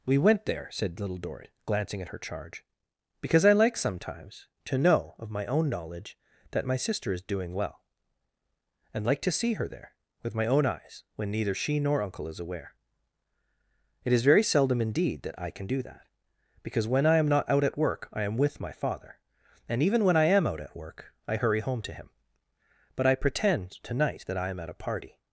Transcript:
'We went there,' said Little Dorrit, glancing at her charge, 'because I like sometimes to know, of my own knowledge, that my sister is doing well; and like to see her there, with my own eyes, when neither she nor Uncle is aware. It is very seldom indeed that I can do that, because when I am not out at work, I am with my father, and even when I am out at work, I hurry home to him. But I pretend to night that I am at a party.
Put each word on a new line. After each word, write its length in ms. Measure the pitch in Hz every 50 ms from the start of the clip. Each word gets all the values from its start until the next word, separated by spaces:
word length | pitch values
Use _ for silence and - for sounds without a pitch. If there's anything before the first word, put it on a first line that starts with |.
| _
'We 120 | - 135 139
went 260 | 151 208 220 202 _
there,' 260 | - 85 73 69 -
said 280 | - - 110 90 85 98
Little 180 | 101 95 92
Dorrit, 340 | 90 87 85 71 - - - _ _ _
glancing 360 | - 107 104 101 - - 98
at 80 | 90 -
her 80 | -
charge, 480 | - - - - 80 - - - - _ _ _ _ _ _ _ _ _ _ _ _
'because 260 | - 123 - 165 180
I 80 | 202 208
like 240 | 208 220 240 233
sometimes 720 | - - 120 92 87 - - 69 - 69 101 - - - _ _ _ _
to 120 | - 139 131
know, 360 | 143 180 165 104 78 78 - -
of 120 | - 104
my 160 | 107 104 -
own 220 | 90 131 156 165 147
knowledge, 500 | 110 90 82 82 85 87 104 - - _ _ _ _ _ _ -
that 140 | - 107 -
my 100 | 127 131
sister 360 | 127 - - - - - 104
is 100 | 92 90
doing 300 | - - 101 95 92 85
well; 320 | 90 95 101 73 - - _ _ _ _ _ _ _ _ _ _ _ _ _ _ _ _ _ _ _ _ _ _ -
and 100 | 110 104
like 160 | 113 143 -
to 100 | - 180
see 220 | 170 - - 240 220
her 140 | 151 101 -
there, 260 | - 55 - - _ _ _ _ _ _
with 120 | - 117 104
my 120 | 113 110
own 180 | 113 131 147 143
eyes, 400 | 123 87 - - - - - _ _ _
when 140 | - 107 101
neither 240 | 104 110 107 101 95
she 260 | - - - 147 147
nor 220 | 143 143 147 135
Uncle 260 | 104 95 - - 76 80
is 120 | 80 85
aware. 340 | 87 82 90 82 71 - _ _ _ _ _ _ _ _ _ _ _ _ _ _ _ _ _ _ _ _ _ _ _ _ _ _ _
It 80 | 123
is 120 | 123 117 117
very 180 | 139 156 202
seldom 380 | 220 - - 147 139 127 127 120
indeed 420 | 117 110 110 151 185 143 80 71
that 160 | - 80 - -
I 120 | 90 85
can 160 | - - 98
do 160 | 95 127 135
that, 240 | - - - - - _ _ _ _ _ _ _ _ _ _ -
because 260 | _ 117 - 113 107 110
when 180 | 127 135 143
I 100 | 160 160 160
am 100 | 156 147
not 200 | 143 147 - -
out 160 | 135 143 139
at 140 | 135 - 143
work, 300 | 156 120 82 - - -
I 100 | - 110
am 140 | 104 101 110
with 240 | 117 143 151 - -
my 120 | 92 78
father, 460 | - _ - 127 98 - - - - _ _ _ _ _ _ _ _ _ _ -
and 140 | 117 120
even 220 | 147 196 220 233 214
when 120 | 185 175
I 80 | 160 156
am 220 | 160 190 202 165
out 140 | 104 82 -
at 160 | 73 - -
work, 360 | 82 78 80 - - - - _ _ _ -
I 80 | 113
hurry 240 | 110 123 113 107 110
home 220 | 104 131 127 117
to 120 | - -
him. 180 | 73 - - - _ _ _ _ _ _ _ _ _ _ _ _ _ _ _ _ _
But 120 | - 131
I 80 | 131 131
pretend 580 | - - 143 - - - 104 175 107 92 92
to 220 | - - - - 117
night 300 | 127 151 127 82 - -
that 100 | - 92
I 120 | 92 90 95
am 120 | 92 92
at 80 | 85 80
a 60 | -
party. 440 | _ - - 113 95 - - - _ _ _